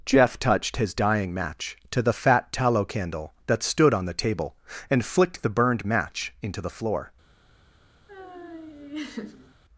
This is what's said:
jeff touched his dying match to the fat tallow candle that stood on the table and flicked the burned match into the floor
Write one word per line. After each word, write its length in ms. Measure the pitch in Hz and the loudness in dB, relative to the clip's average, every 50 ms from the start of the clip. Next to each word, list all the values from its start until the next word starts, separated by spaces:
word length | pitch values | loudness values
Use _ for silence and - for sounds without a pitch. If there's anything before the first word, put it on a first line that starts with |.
| - | 0
jeff 340 | - - 135 127 120 - - | 4 6 6 6 6 2 -2
touched 380 | - 127 104 98 - - - | 2 2 2 2 0 -4 -2
his 160 | - 113 95 - | -2 -4 -2 0
dying 400 | - 104 104 110 107 98 90 87 | 0 0 2 2 0 0 -2 -4
match 440 | 92 90 78 - _ - - - _ _ - | -4 -6 -6 -8 _ -12 -12 -12 _ _ -4
to 100 | - 131 | -4 0
the 120 | 113 120 110 | 2 2 0
fat 380 | - - 139 123 120 - - | 2 4 4 4 4 2 -2
tallow 340 | - - 127 123 117 107 98 | -4 0 0 2 2 2 0
candle 480 | - - 113 92 85 80 78 78 - _ _ _ | -2 -4 -6 -6 -4 -6 -8 -10 -12 _ _ _
that 160 | - 117 113 - | -2 0 0 0
stood 300 | - - - 160 143 117 | -6 2 6 6 6 6
on 120 | 95 92 | 4 0
the 80 | 87 85 | -4 -4
table 420 | - - 113 107 87 80 65 - _ _ - - - - - | -2 -2 -2 0 0 -4 -6 -6 _ _ -18 -16 -16 -2 0
and 160 | 139 123 113 | 0 0 0
flicked 380 | - - 180 185 180 - - - | 2 4 4 4 4 2 -4 -4
the 60 | - | -2
burned 360 | 95 120 120 123 120 107 95 | 2 4 4 4 2 0 0
match 480 | 101 113 107 - - - - - - - - | 0 0 0 0 -2 -8 -10 -10 -10 -10 -10
into 200 | - 104 87 110 | -8 -8 -8 -6
the 80 | 85 87 | -8 -8
floor 420 | - - 110 110 98 76 - - _ _ _ _ _ _ _ _ _ _ _ _ _ _ _ _ _ _ _ _ 403 381 381 370 359 359 339 330 330 320 320 311 294 285 285 285 285 311 294 - - 233 208 202 - - - - _ _ _ _ _ | -8 -6 -4 -2 -2 -2 -4 -8 _ _ _ _ _ _ _ _ _ _ _ _ _ _ _ _ _ _ _ _ -20 -20 -18 -18 -16 -18 -16 -16 -16 -16 -16 -18 -18 -18 -16 -12 -10 -10 -10 -10 -10 -12 -12 -12 -16 -20 -20 -20 _ _ _ _ _